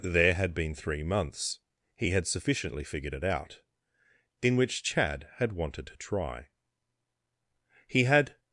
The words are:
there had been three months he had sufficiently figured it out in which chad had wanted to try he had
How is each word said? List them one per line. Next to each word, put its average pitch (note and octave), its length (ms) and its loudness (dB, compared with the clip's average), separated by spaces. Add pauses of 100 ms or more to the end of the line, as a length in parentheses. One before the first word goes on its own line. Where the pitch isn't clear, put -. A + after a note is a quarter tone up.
there F2 320 4
had F2 220 0
been D#2 180 -2
three D2+ 300 -4
months E2+ 560 -2 (360)
he F#2+ 140 -2
had F2+ 160 2
sufficiently - 580 -2
figured C#2+ 300 -6
it C2+ 100 -6
out F2 380 -4 (800)
in B2 160 4
which B2+ 260 0
chad D2+ 460 -2 (120)
had A#2 120 0
wanted D#2+ 380 -6
to - 100 -18
try C#2+ 540 -6 (1400)
he B2+ 180 4
had C#3+ 300 4 (180)